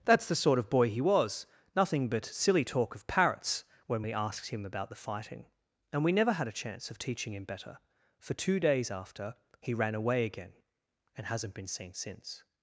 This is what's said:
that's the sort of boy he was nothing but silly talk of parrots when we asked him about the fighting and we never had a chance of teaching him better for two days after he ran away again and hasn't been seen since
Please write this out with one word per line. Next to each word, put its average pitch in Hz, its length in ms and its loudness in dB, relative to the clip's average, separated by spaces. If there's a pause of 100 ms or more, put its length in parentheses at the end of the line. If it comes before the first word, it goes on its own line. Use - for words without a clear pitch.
that's 226 220 6
the 170 80 2
sort 135 240 6
of 110 100 -4
boy 123 200 6
he 110 120 -2
was 151 440 2 (300)
nothing 156 340 2
but 110 160 0
silly 185 380 2
talk 120 320 0
of - 120 -12
parrots - 560 2 (240)
when 113 160 -2
we 110 120 -4
asked 107 380 -4
him 107 140 -6
about 98 240 -6
the 113 60 -14
fighting 113 520 -10 (440)
and 147 140 0
we 175 80 4
never 220 200 4
had 160 140 -2
a 110 60 -8
chance - 380 -10
of 117 80 -14
teaching 117 340 -6
him 98 120 -8
better - 340 -10 (400)
for - 140 -8
two 190 260 0
days 139 320 2
after 101 440 -8 (260)
he 123 120 -4
ran 110 220 0
away 117 300 2
again 92 280 -10 (640)
and 104 100 -10
hasn't 110 280 -6
been 95 120 -12
seen 92 260 -10
since - 520 -12 (180)